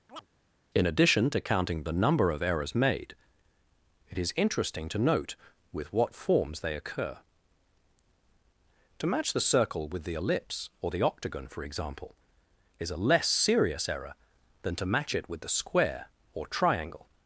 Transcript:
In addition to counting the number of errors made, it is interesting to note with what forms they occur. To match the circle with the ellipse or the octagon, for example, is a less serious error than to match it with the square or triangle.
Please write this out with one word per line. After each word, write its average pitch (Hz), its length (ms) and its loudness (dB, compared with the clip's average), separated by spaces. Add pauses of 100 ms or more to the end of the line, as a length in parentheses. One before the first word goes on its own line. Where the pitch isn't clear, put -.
(760)
In 92 120 6
addition 110 440 4
to 104 100 0
counting 87 420 0
the 78 100 -2
number 107 380 4
of 76 100 -2
errors 82 320 0
made, 117 420 0 (920)
it 90 80 -6
is 87 180 -2
interesting 87 540 0
to 101 100 -2
note 131 360 2 (360)
with 73 220 -6
what 110 220 2
forms 82 460 0
they 78 140 -2
occur. 76 420 -6 (1800)
To 156 80 -2
match 277 280 0
the 123 60 0
circle 101 480 2
with 82 160 -6
the 87 100 -4
ellipse - 560 -4 (100)
or 85 100 -2
the 87 120 -2
octagon, 78 460 -4
for 76 160 -10
example, 73 520 -8 (640)
is 82 100 -6
a 80 80 -6
less 127 300 4
serious 156 640 2
error 69 240 -6 (480)
than 87 140 -2
to 95 100 -4
match 123 280 0
it 90 140 -2
with 80 140 -8
the - 80 -10
square 98 600 -2 (240)
or 78 140 -8
triangle. 98 600 -2 (180)